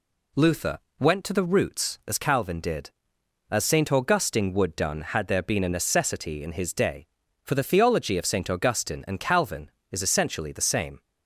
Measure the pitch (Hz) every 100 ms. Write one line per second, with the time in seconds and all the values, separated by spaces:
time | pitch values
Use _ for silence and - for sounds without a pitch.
0 | _ _ _ - 165 156 80 - _ _
1 | 139 190 - 196 175 190 90 - - -
2 | - - - 135 95 85 87 76 - _
3 | _ _ _ _ _ 107 - 156 151 135
4 | 127 208 - 117 95 95 90 - 80 76
5 | 76 113 101 95 87 104 90 87 - 180
6 | - - 85 76 76 85 87 - 104 71
7 | - _ _ _ - 139 131 185 233 208
8 | - 90 - 101 87 90 131 - - 71
9 | - 95 - 175 143 73 76 _ _ 98
10 | 95 - 160 - 78 71 - 123 73 69
11 | _ _